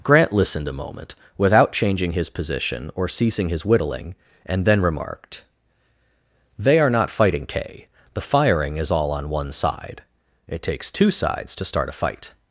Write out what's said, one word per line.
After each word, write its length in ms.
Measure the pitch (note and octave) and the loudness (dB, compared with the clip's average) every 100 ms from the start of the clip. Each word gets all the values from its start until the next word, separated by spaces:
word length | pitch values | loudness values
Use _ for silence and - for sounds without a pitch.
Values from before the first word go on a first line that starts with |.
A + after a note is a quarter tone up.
Grant 300 | - D3+ E3 | 6 4 4
listened 340 | G#2 F2 D#2 D2 | 2 2 -2 -6
a 60 | |
moment 420 | C#2 - - - - - - | -8 -10 -12 -16 -18 -20 0
without 340 | G2 G#2+ C3+ | 4 6 6
changing 420 | - G#2 F#2 F2 | 2 0 0 -2
his 160 | E2 E2 | -2 -2
position 600 | - D#2 C#2 - A#1+ D2 | -4 -6 -4 -4 -6 -8
or 120 | - F2+ | -6 -2
ceasing 420 | - A#2 A2 F2 | 0 0 0 -2
his 160 | E2+ | -2
whittling, 500 | G2 A2+ D#2 B1 C#2 - _ _ | 2 2 2 -6 -10 -14 _ _
and 200 | - F#2+ | -4 0
then 160 | F#2 G#2 | 4 4
remarked:" 640 | F2+ D2 - - _ - _ _ _ _ _ _ _ _ _ _ _ - | 2 -2 -8 -10 _ -18 _ _ _ _ _ _ _ _ _ _ _ -2
They 220 | A2 D#3+ | 2 4
are 100 | C#3+ | 4
not 200 | A#2 G2 | 2 0
fighting; 360 | - G#2 D#2 | 2 2 2
kay 420 | D2 - - - - _ _ | -4 -6 -8 -14 -20 _ _
the 80 | - | -10
firing 560 | - C#3 D3 E2 D2 D2+ | 0 2 4 2 0 -4
is 140 | D#2 | 0
all 200 | E2 D2 | 0 0
on 180 | D2 D2 | -2 -4
one 220 | D2+ C#2+ | -4 -2
side. 520 | - D#2 - - - _ _ _ _ - | -2 -2 -4 -12 -16 _ _ _ _ -10
It 140 | F2 | -6
takes 300 | - D2+ - | -6 -4 -6
two 200 | - G#3 | 2 2
sides 440 | - D2+ - - | 2 0 -2 -6
to 100 | - | -4
start 240 | - - C2+ | -2 -2 -4
a 40 | |
fight." 400 | - C#2+ G1+ - _ _ | -4 -6 -6 -18 _ _